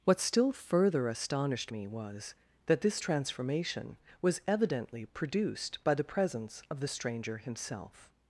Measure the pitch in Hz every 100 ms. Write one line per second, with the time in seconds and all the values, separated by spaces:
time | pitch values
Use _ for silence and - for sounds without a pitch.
0 | - 185 - 233 269 - - 175 196 156
1 | 120 113 - 139 139 123 - 110 101 113
2 | 104 101 - - _ _ - 160 208 -
3 | - 151 135 - 127 151 170 - - -
4 | - - 180 170 - 214 220 131 - 117
5 | 110 - 147 196 196 104 - - 156 147
6 | 147 - 190 117 110 - - 139 139 -
7 | 127 117 110 113 123 113 - 104 82 -
8 | - _